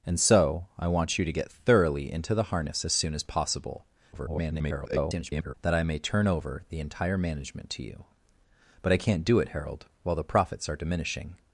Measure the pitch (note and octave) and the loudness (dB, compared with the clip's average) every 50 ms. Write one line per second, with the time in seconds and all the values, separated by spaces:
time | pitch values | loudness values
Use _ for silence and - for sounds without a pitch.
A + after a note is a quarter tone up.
0 | - - F2 E2 - - A2+ G2 E2 C#2+ D#2+ E2+ F2 - _ - E2+ F2 F2 E2+ | -2 -2 0 2 6 8 8 8 8 4 0 -4 -8 -12 _ -4 -2 0 2 2
1 | E2+ - - - F2+ D#2+ D2+ D#2+ - - - - - - A#2+ G#2 F2 D#2 C#2+ C#2+ | 0 0 -2 -2 -2 -2 -2 -4 -6 -6 -12 -4 4 6 8 8 8 6 2 -2
2 | C#2 - - E2 E2 - A2 G#2+ G#2+ - G2 F2 D2+ D2 E2+ - - F2 - - | -4 -4 -6 -6 -2 0 0 0 0 0 -2 -2 -2 -2 -4 -6 -4 -2 -2 0
3 | - D#2+ D2+ D2 - - - E2+ D2+ - - D2 - - B1 B1 - _ _ _ | 0 -2 -4 -6 -8 -4 -2 -2 -2 -2 -4 -6 -6 -8 -10 -10 -16 _ _ _
4 | _ _ - - C#2 D#2 D#2+ E2 E2 D#2 D#2 D#2 D2+ D2 - C#2 C2+ - - - | _ _ -10 -8 -8 -4 -2 -2 -2 -2 -2 -2 -2 -2 -2 -4 -4 -2 -2 0
5 | - D#2+ F2+ E2+ - - - D2+ D2+ - C2 - - E2+ E2+ E2 E2 D#2+ D#2 D2 | 0 0 -2 -4 -4 -4 -6 -4 -4 -6 -10 -4 0 0 2 2 2 0 -2 -2
6 | - - - G#2 G#2 G2+ F2+ D#2 D2 C#2+ C2 - - _ - D#2 D2+ D2+ - - | -4 -2 0 2 2 2 2 0 -2 -6 -10 -10 -10 _ -8 -6 -6 -8 -4 -2
7 | F2 F2+ G2 F#2+ F2 E2 D2+ D2 C2+ - - - - - - - C2 G#1+ - - | -2 0 0 0 0 -2 -2 -4 -8 -10 -12 -14 -12 -12 -10 -10 -10 -12 -12 -14
8 | - _ _ _ _ _ _ _ _ _ _ _ _ _ _ - - F#2 F#2 F2+ | -18 _ _ _ _ _ _ _ _ _ _ _ _ _ _ -4 2 4 4 4
9 | - - G2+ D#2+ E2 A2+ A#2+ G2+ D2 - - D#2 C#2+ C#2 C2+ - - _ _ _ | 4 2 2 2 4 4 4 4 4 2 -4 -6 -6 -6 -10 -10 -14 _ _ _
10 | _ F2+ E2+ D#2+ D#2 - - G#2 F2+ - - - - - D#2 - D#2+ D#2+ F2+ F2 | _ -2 -2 -2 -2 2 2 2 2 2 -4 -8 -6 -8 -6 -4 -2 -2 -2 -2
11 | - - - - - A2 F2+ - _ _ | -2 -4 -6 -8 -10 -12 -16 -18 _ _